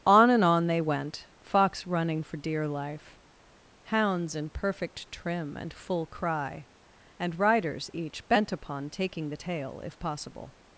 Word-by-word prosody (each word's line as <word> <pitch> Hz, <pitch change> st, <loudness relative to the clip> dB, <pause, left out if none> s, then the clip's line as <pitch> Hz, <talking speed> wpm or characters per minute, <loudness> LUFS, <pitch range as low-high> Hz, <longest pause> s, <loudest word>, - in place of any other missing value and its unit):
On 215 Hz, +5 st, +11 dB
and 235 Hz, -4 st, +7 dB
on 170 Hz, 0 st, +6 dB
they 165 Hz, 0 st, +2 dB
went, 145 Hz, -1 st, -3 dB, 0.2 s
fox 195 Hz, -2 st, +3 dB
running 165 Hz, -3 st, 0 dB
for 160 Hz, -, -10 dB
dear 155 Hz, 0 st, -2 dB
life, 145 Hz, +1 st, -7 dB, 0.6 s
hounds 190 Hz, -7 st, +1 dB
in 155 Hz, 0 st, -5 dB
perfect 185 Hz, 0 st, -5 dB
trim 170 Hz, -4 st, -5 dB
and 165 Hz, -, -8 dB
full 170 Hz, -4 st, -4 dB
cry, 160 Hz, -5 st, -4 dB, 0.5 s
and 175 Hz, -1 st, -3 dB
riders 190 Hz, -10 st, +3 dB
each 165 Hz, -2 st, -7 dB
bent 215 Hz, -3 st, +4 dB
upon 145 Hz, -5 st, -6 dB
"taking 180 Hz, -2 st, -4 dB
the 150 Hz, -, -7 dB
tail" 155 Hz, -5 st, -6 dB
if 170 Hz, -, -11 dB
possible. 155 Hz, -4 st, -8 dB
165 Hz, 150 wpm, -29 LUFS, 150-185 Hz, 0.6 s, On